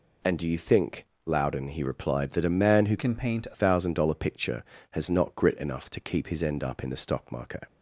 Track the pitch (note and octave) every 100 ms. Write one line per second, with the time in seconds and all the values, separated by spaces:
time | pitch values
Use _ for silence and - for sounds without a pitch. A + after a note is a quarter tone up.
0 | _ _ F#2+ E2+ E2 E2+ - A2 D#2+ -
1 | - _ - D2+ C#2+ C#2+ C#2 D2+ C2+ C2
2 | - C#2 C#2+ F2 E2+ F2+ G#2 G#2+ G#2 G#2+
3 | B2 A2+ B2 A2+ A#2 - G2 F2+ F2 E2
4 | D#2 D#2 - - - A#1 - - _ D#2+
5 | D#2+ F2+ - - E2+ - D2 C2 - -
6 | - D#2+ - D#2+ D#2 D2 C2 B1 C2 B1+
7 | - D2 - A#1+ A#1 - - _